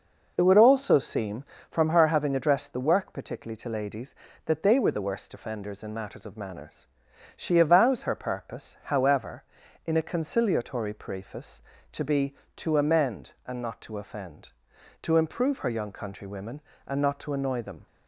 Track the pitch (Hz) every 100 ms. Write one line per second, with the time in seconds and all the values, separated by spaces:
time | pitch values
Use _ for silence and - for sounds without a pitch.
0 | _ _ _ - 180 190 240 269 - 151
1 | - 131 107 110 - - - - 156 170
2 | 156 156 147 135 151 139 - 127 131 190
3 | - - - 123 113 113 117 110 104 107
4 | 127 - - - - 156 196 269 202 110
5 | 98 92 - - 113 110 101 101 107 110
6 | 104 113 101 110 95 87 76 - - _
7 | _ - - - - 175 156 175 240 254
8 | - 107 117 98 - 127 - - - 143
9 | 131 139 95 123 _ - - _ - 160
10 | 156 165 156 233 233 147 - 123 107 104
11 | - 95 - 120 - - - - - -
12 | 143 147 139 _ _ - 165 151 147 165
13 | 135 90 65 _ - 123 120 - - 104
14 | 101 107 92 76 - _ _ _ - _
15 | - 160 160 - 262 269 131 113 107 -
16 | 101 95 98 101 101 143 _ _ - 139
17 | 143 143 - 139 135 127 104 82 - _